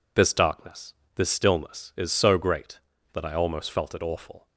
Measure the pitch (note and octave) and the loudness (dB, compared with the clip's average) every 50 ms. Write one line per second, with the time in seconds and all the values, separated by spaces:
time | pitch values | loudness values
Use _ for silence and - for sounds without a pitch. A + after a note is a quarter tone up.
0 | _ _ _ - F#2+ - - - F2+ D#2+ D2+ - - - - - - - _ _ | _ _ _ 4 4 4 4 2 2 2 2 -6 -14 -20 -18 -18 -20 -20 _ _
1 | _ _ _ - F#2 - - - - G2+ F2+ D#2+ D2 - - - - - _ - | _ _ _ -2 -2 0 0 2 4 4 4 2 -2 -8 -14 -18 -18 -16 _ -8
2 | F2+ E2 - - - G#2+ F#2+ F2 D#2+ F2+ E2 D2 - _ - - _ _ _ _ | -6 -4 -2 2 4 4 4 4 2 -2 -2 -2 -6 _ -20 -20 _ _ _ _
3 | _ _ _ E2 D#2+ D#2 D#2 E2 E2+ E2+ D#2+ D#2 - - - - D#2 D2 - E2 | _ _ _ -8 -8 -4 -2 -2 -2 -2 -2 -6 -8 -4 -4 -4 -4 -4 -8 -8
4 | E2+ E2 D#2+ - - - - F2 _ _ _ | -6 -6 -6 -8 -10 -18 -20 -20 _ _ _